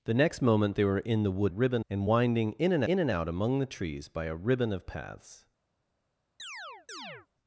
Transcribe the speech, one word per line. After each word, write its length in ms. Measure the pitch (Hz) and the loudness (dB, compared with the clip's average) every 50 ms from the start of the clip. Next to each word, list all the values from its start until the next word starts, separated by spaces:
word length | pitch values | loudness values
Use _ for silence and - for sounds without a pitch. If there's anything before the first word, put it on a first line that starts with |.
| _ | _
The 100 | - 110 | 0 2
next 260 | 123 147 170 - - | 2 2 2 2 2
moment 340 | - 117 110 107 107 101 98 | 4 4 6 6 4 2 2
they 80 | - 104 | 2 2
were 140 | 98 98 | 2 2
in 240 | 98 - 117 117 107 | 0 0 0 0 2
the 80 | 104 101 | 2 0
wood 240 | 92 95 104 | 2 2 0
ribbon, 360 | 95 82 101 127 127 123 117 110 _ | 0 0 0 0 0 0 -2 -2 _
and 180 | 98 101 98 | -4 -2 2
winding 460 | 101 110 117 123 120 117 117 110 107 - - | 2 4 4 4 2 2 2 0 -2 0 0
in 120 | 156 185 | 0 2
and 120 | 185 151 117 | 2 2 2
in 120 | 147 185 190 | 2 2 2
and 120 | 170 131 | 2 0
out 180 | 98 85 82 | 0 0 -2
among 320 | 82 82 90 104 117 135 139 | -2 -2 0 0 0 0 0
the 60 | 135 | -2
trees 420 | 127 - - 98 82 73 71 73 | -4 -4 -6 -6 -6 -6 -8 -12
by 200 | - _ 82 80 | -8 _ -6 -6
a 80 | 80 80 | -4 -6
ribbon 360 | 82 90 113 131 123 123 110 | -4 0 0 0 2 0 -2
of 160 | 98 90 - | -2 -6 -8
paths. 600 | - - 82 60 50 50 50 - - - - _ _ _ _ _ _ _ _ _ _ _ _ _ _ _ _ _ _ _ _ - 1077 1077 906 740 587 480 392 - - 440 - 831 698 539 415 339 _ _ _ _ | -10 -12 -10 -10 -12 -14 -16 -18 -20 -20 -20 _ _ _ _ _ _ _ _ _ _ _ _ _ _ _ _ _ _ _ _ -16 -14 -12 -12 -12 -14 -14 -16 -16 -16 -14 -14 -14 -14 -16 -18 -20 _ _ _ _